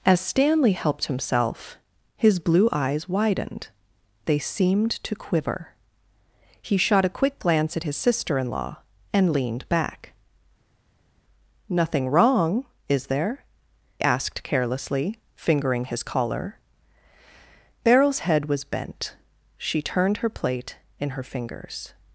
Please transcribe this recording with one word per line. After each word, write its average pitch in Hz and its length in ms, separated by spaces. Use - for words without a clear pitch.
As 185 160
Stanley 285 520
helped - 340
himself - 720
his 208 220
blue 185 320
eyes 143 360
widened; 202 600
they 147 140
seemed 196 500
to - 120
quiver. - 600
He - 160
shot 190 300
a 180 140
quick 269 180
glance 156 400
at 160 60
his 143 120
sister - 440
in 127 100
law 65 280
and 190 180
leaned 123 380
back. - 440
"Nothing 165 380
wrong, 190 580
is 139 200
there?" 170 360
asked - 420
carelessly, 135 760
fingering 131 520
his 117 180
collar. 120 560
Beryl's 269 380
head 151 280
was 143 160
bent; - 520
she - 240
turned 190 360
her 226 120
plate 131 460
in 143 100
her 131 140
fingers. - 680